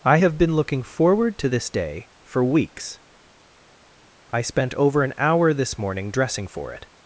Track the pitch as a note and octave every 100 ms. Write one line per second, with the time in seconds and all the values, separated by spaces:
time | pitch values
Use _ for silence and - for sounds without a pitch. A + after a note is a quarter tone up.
0 | C3 D#3 F#3 D#3 E3+ D#3 D3 C3+ A#2+ -
1 | E3 G#3 A#3 G3+ C3+ A#2+ - G#2 D#2+ D#2
2 | - _ - C3 B2+ D#3 G#2+ - - -
3 | _ _ _ _ _ _ _ _ _ _
4 | _ _ _ A#2+ A#2+ - B2+ - C#3+ D3
5 | C3 - D3+ E3+ E3 C#3+ B2+ - G2 F#2+
6 | G2+ A2+ C3 - F#2+ - C2+ B1 - _